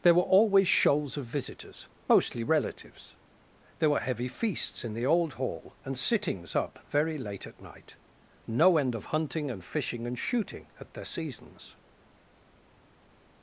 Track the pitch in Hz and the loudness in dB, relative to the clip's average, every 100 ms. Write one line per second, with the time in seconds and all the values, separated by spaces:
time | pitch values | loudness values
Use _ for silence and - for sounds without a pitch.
0 | 175 170 - 190 220 196 190 - 165 147 | 6 6 6 6 8 6 4 2 4 2
1 | 147 - 117 139 - - - - - _ | 0 -6 -2 -4 -4 -10 -14 -16 -20 _
2 | - 220 - 120 117 156 107 - - - | 4 4 4 -4 0 2 0 -6 -16 -18
3 | - - _ _ _ _ - _ 156 135 | -20 -20 _ _ _ _ -20 _ 2 2
4 | 127 113 127 - 226 131 - - 117 107 | 0 -2 -4 -2 -2 -2 -6 -6 -6 -2
5 | 127 175 165 - 123 82 - - 135 131 | 2 2 2 -2 -4 -4 -10 -12 -8 -4
6 | - 233 - 98 85 147 101 - - 143 | 0 0 0 -6 -2 -4 -4 -10 -2 0
7 | 160 156 107 101 120 - 92 - - - | 0 -4 -6 -6 -10 -12 -14 -14 -18 -20
8 | _ _ _ _ - 113 180 165 131 117 | _ _ _ _ -4 4 6 6 2 -2
9 | - 156 156 165 147 101 - 156 - 117 | -2 -2 0 -2 -4 -6 -4 -4 -4 -4
10 | 120 123 - 240 - - - - - - | -4 -4 -2 -2 -2 -8 -14 -16 -12 -10
11 | 95 - 160 120 - - - - _ _ | -8 -6 -6 -8 -14 -18 -20 -20 _ _
12 | _ _ _ _ _ _ _ _ _ _ | _ _ _ _ _ _ _ _ _ _
13 | _ _ _ _ | _ _ _ _